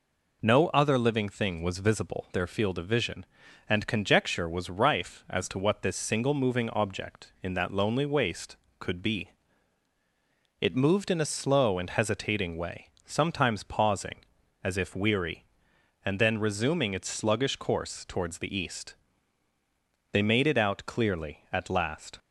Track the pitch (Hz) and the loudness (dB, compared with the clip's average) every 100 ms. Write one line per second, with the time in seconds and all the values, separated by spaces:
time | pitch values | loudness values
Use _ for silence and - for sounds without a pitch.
0 | _ _ _ _ 110 131 165 139 147 135 | _ _ _ _ 4 6 6 4 4 4
1 | 117 110 101 - 104 82 87 90 101 107 | 4 2 -2 -2 -2 0 -2 0 0 0
2 | 85 - - 98 90 - 104 87 87 117 | -2 -6 -4 -4 -2 0 -2 -2 -2 -2
3 | 107 87 - _ - - - 104 - 107 | -2 -8 -14 _ -20 -20 0 0 2 -2
4 | 101 165 - - 85 87 90 90 135 113 | 4 4 4 -4 -2 -4 -6 2 2 2
5 | - - - 92 90 101 101 101 - - | -6 -16 -6 -4 -4 0 0 0 -2 -4
6 | - 110 123 147 127 123 113 107 104 - | -2 0 0 0 0 0 -2 -2 -2 -4
7 | 85 - - _ 92 90 90 98 101 120 | -12 -14 -20 _ -4 -2 -2 0 0 0
8 | 143 147 101 80 - - _ _ - 87 | 0 0 0 -2 -12 -18 _ _ -6 -2
9 | 101 104 80 _ _ _ _ _ _ _ | -2 -2 -6 _ _ _ _ _ _ _
10 | _ _ _ _ _ _ 98 104 139 202 | _ _ _ _ _ _ 0 2 2 2
11 | 190 175 151 - 131 139 120 90 90 - | 0 -2 -2 -4 0 2 2 0 -2 -2
12 | 110 104 - 107 90 82 85 - - _ | -2 -2 -2 -2 -2 -4 -8 -8 -18 _
13 | - - 151 - 127 107 - - 107 98 | -6 0 0 2 2 2 -4 0 2 2
14 | - - _ _ _ _ 98 92 90 95 | -4 -12 _ _ _ _ -4 -2 -4 0
15 | 104 104 85 - _ _ _ _ _ _ | 2 2 -2 -6 _ _ _ _ _ _
16 | - 98 113 113 107 98 123 175 110 92 | -4 2 2 2 -2 0 0 0 -2 -2
17 | - - 110 110 135 - - 104 - - | -6 -2 0 2 0 -4 -2 -2 -4 -12
18 | - - 87 85 92 95 87 - - - | -8 -6 -6 -6 -6 -4 -6 -10 -14 -20
19 | _ _ _ _ _ _ _ _ _ _ | _ _ _ _ _ _ _ _ _ _
20 | _ 104 104 117 143 127 104 98 - - | _ 2 4 4 4 2 2 0 -6 -2
21 | 110 87 78 - _ 92 - 92 82 76 | 0 0 -6 -12 _ -4 0 0 0 -6
22 | - - _ | -14 -20 _